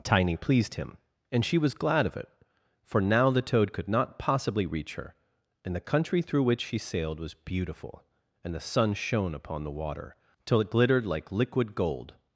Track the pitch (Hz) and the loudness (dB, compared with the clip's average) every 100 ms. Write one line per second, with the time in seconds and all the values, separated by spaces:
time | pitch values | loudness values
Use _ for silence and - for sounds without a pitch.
0 | - 101 90 82 - 127 107 - 69 - | 4 2 4 0 2 2 2 -4 -10 -14
1 | _ _ _ 123 - 170 147 - 156 156 | _ _ _ -2 0 0 0 0 0 2
2 | 107 - - _ _ _ _ _ _ 110 | 0 -4 -12 _ _ _ _ _ _ 0
3 | 98 113 131 127 - 117 101 - 98 113 | 4 4 4 2 2 2 2 0 -2 0
4 | 127 - - 135 - 107 87 80 73 - | 0 -4 -2 0 0 -2 -2 -4 -6 -10
5 | - _ _ _ _ _ 98 87 - 147 | -12 _ _ _ _ _ -6 -6 0 0
6 | 165 180 - 143 127 120 - 110 - 90 | 2 -2 0 2 2 2 -2 -6 -4 -4
7 | 80 78 80 - - 90 85 80 - - | -4 -4 -8 -10 -6 -2 -2 -6 -12 -16
8 | _ _ _ _ 87 82 - 131 110 101 | _ _ _ _ -8 -8 -2 2 2 0
9 | - 117 92 73 - 78 76 73 78 71 | -2 0 -2 -4 -8 -6 -6 -6 -6 -6
10 | - - _ _ - 117 104 117 123 131 | -10 -16 _ _ 0 0 2 4 4 4
11 | 107 78 - 95 127 131 110 101 87 65 | 0 -4 -4 -2 0 0 -2 -2 -2 -2
12 | 65 _ _ | -10 _ _